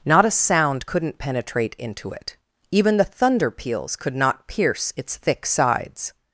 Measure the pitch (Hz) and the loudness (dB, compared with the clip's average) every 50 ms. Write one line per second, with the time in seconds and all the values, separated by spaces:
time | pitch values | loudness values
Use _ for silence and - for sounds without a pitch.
0 | _ 147 156 170 214 226 208 - - - 185 160 156 143 135 131 - - - 175 | _ 4 4 4 4 4 2 0 0 2 2 2 2 2 -2 -4 -6 -4 -2 -2
1 | 165 151 - _ - 139 127 123 113 - - 123 113 107 - - 120 113 104 - | -2 -2 -6 _ -6 -4 -2 -4 -4 -2 -2 -2 -2 -2 -4 -8 -10 -10 -10 -10
2 | - 98 - - - - - _ _ _ _ _ _ _ - 202 196 214 214 208 | -10 -10 -10 -10 -12 -14 -14 _ _ _ _ _ _ _ 2 4 4 4 4 4
3 | 196 - _ - 254 254 262 226 160 120 - - - 123 117 95 65 - - - | 2 0 _ 0 2 2 4 2 2 0 -2 -6 -6 -4 -4 -4 -4 -8 -10 -6
4 | - 147 127 135 135 131 - - _ - - - 196 139 107 - - - - - | -6 -6 -2 0 0 0 0 -2 _ -10 -2 0 0 0 0 -2 -6 -8 -8 -8
5 | 127 - - - _ 165 135 - - - - - 139 123 117 113 - - - - | -10 -10 -12 -4 _ -2 -2 -2 -4 -4 0 2 2 2 2 0 -4 -8 -12 -14
6 | - - _ _ _ _ | -14 -16 _ _ _ _